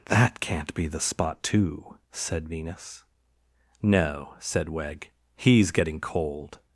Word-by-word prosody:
'That - - +4
can't - - -4
be 85 -3 -2
the 80 +1 -7
spot - - -1
too?' 95 -8 0
said 80 -1 -4
Venus. 80 +2 -10 0.8
'No,' 80 -9 +2
said 80 - -2
Wegg, 75 -2 -8 0.2
'he's 110 - +6
getting 80 -2 0
cold. 75 -4 -5
80 Hz, 125 wpm, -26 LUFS, 75-90 Hz, 0.8 s, he's